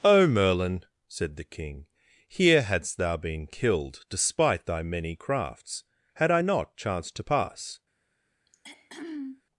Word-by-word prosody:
"O 200 -2 +9
Merlin," 90 - +2 0.2
said 80 -3 -6
the - - -11
king; 75 -2 -13 0.4
"here 165 -5 +6
hadst 95 -7 -2
thou 85 -1 -1
been 80 -1 -7
killed, 70 -2 -2
despite - - +2
thy 85 -1 -4
many 85 0 -6
crafts, 135 +10 -5 0.3
had 160 +2 +3
I 170 0 +5
not 195 +3 -1
chanced - - -5
to - - -8
pass." - - -3
90 Hz, 125 wpm, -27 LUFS, -, 0.4 s, O